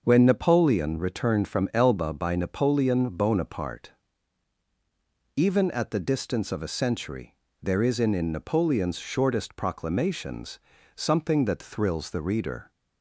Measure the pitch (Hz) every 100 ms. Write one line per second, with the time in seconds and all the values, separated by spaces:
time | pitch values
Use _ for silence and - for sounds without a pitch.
0 | - 123 123 127 - 170 160 101 76 80
1 | 90 - 120 110 98 101 92 113 127 98
2 | 78 73 85 87 87 - 143 143 131 123
3 | 123 87 104 107 78 - 69 57 - _
4 | _ _ _ _ _ _ _ _ _ _
5 | _ _ _ - 190 190 185 120 110 107
6 | 87 135 - 120 98 80 80 - 127 117
7 | - 65 60 _ _ _ 101 95 120 113
8 | 113 95 85 78 - 156 170 123 90 -
9 | - - 135 117 - - 95 - 80 95
10 | 175 - 69 58 - - _ _ _ -
11 | - 160 156 151 110 87 - - 104 82
12 | - 87 80 110 82 60 - _ _ _